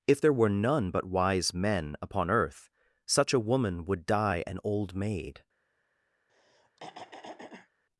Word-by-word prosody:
If 140 0 +5
there 155 0 +5
were 115 -4 +4
none 100 -2 +1
but 95 0 -2
wise 95 -2 +1
men 90 -6 -2
upon - - -3
earth - - 0 0.3
such 140 0 +3
a 135 - +5
woman 110 -7 -1
would 95 -2 -4
die 105 -5 +1
an 95 -2 -9
old 105 -3 -3
maid. 100 -2 -6
100 Hz, 130 wpm, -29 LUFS, 90-110 Hz, 0.3 s, If